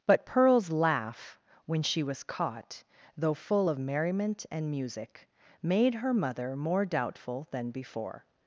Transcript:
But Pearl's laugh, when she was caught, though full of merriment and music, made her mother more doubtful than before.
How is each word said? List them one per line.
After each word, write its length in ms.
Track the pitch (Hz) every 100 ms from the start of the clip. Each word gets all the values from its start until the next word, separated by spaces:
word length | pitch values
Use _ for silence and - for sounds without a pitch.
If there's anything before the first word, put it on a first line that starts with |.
But 200 | - 196
Pearl's 460 | - 254 262 247 175
laugh, 680 | 156 165 139 110 - - - _ -
when 180 | - 160
she 200 | 151 170
was 200 | 139 135
caught, 600 | - - 156 113 - - _ _ - -
though 160 | 156
full 360 | 151 - 202 185
of 120 | 135
merriment 680 | 131 143 170 190 208 208 -
and 180 | 160 156
music, 580 | 143 127 110 110 - _ _ - _
made 340 | 165 190 254
her 180 | 226 254
mother 420 | 240 143 127 123
more 300 | 135 156 185
doubtful 640 | 196 147 120 - - 123 156
than 200 | 131 120
before. 560 | 131 127 113 101 - _ _